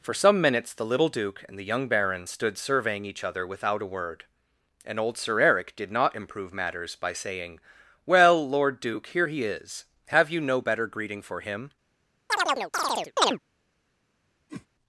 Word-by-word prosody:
For - - -5
some 200 -1 +6
minutes 130 -7 +2
the - - -6
little 130 +8 +2
Duke 100 -9 -6
and 95 - -16
the 100 - -10
young 120 +6 -2
Baron 95 -6 +1
stood 100 +3 -4
surveying 115 -7 -1
each 100 - -10
other 90 - -4
without 100 +2 -3
a - - -5
word, 90 -4 -8 0.6
and 110 0 -6
old 115 +1 -2
Sir - - -1
Eric - - +4
did - - -8
not - - +2
improve 95 -1 -11
matters 85 -2 -5
by - - -5
saying, 85 -3 -8 0.5
"Well, 175 -4 +8
Lord 140 -1 +1
Duke, 115 -3 -6
here 175 -1 +2
he 150 -4 -4
is. - - -7 0.2
Have 160 +1 +6
you 170 0 -2
no 130 -4 0
better 115 0 0
greeting 105 -1 -8
for - - -9
him?" 105 +7 -8
110 Hz, 160 wpm, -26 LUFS, 100-140 Hz, 0.6 s, Well